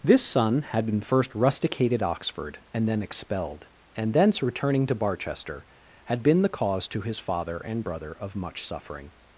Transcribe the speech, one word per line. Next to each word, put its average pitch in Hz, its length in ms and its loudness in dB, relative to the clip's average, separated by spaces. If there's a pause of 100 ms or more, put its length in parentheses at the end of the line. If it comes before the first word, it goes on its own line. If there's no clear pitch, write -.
This 220 200 8
son 120 400 4
had 110 240 -2
been 107 140 0
first 131 340 0
rusticated 120 640 2
Oxford, - 560 -4 (160)
and 113 140 0
then 110 160 0
expelled; 82 640 -2 (280)
and 110 180 -2
thence 196 280 4
returning 135 460 0
to 127 80 0
Barchester, 85 720 -4 (400)
had 117 180 -4
been 156 180 4
the 196 80 0
cause 98 380 -2
to 110 140 -6
his 113 180 -4
father 85 400 -6
and 110 260 -6
brother 80 300 -8
of 95 220 -10
much 90 280 -6
suffering. 73 480 -10 (260)